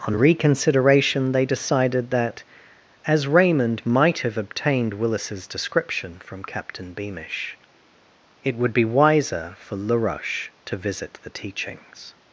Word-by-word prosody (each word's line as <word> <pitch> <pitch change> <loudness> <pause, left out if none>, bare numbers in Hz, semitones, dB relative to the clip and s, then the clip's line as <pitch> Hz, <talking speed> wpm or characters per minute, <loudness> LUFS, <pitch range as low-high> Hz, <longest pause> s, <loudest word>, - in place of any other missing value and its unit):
On 105 -1 -1
reconsideration 140 0 +4
they 130 0 +2
decided 130 -2 0
that 120 -3 -2 0.6
as 155 -2 +2
Raymond 145 -10 +3
might 135 +8 +4
have 120 -2 -3
obtained 115 +1 -1
Willis's 105 -3 -4
description 90 -1 -3
from 95 0 -15
Captain 90 -2 -10
Beamish, 95 -5 -8 0.8
it 135 -2 -2
would 120 -1 -1
be 120 -2 +4
wiser 140 - +3
for 100 - -11
Laroche 110 +1 -2 0.2
to - - -5
visit - - -7
the - - -14
teachings. - - -10
125 Hz, 120 wpm, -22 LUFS, 105-140 Hz, 0.8 s, reconsideration